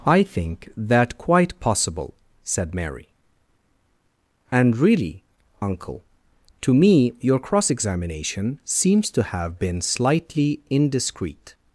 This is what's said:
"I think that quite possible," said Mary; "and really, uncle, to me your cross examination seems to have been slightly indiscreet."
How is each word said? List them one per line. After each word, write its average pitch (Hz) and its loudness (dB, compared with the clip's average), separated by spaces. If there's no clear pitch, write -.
"I 180 4
think 82 -6
that 120 2
quite 175 2
possible," 82 -4
said 85 -6
Mary; 80 -8
"and 123 4
really, 135 0
uncle, 95 -8
to 131 2
me 143 4
your 131 0
cross 202 -2
examination 95 -4
seems 208 2
to 123 0
have 87 -6
been 87 -2
slightly 147 -2
indiscreet." 135 -4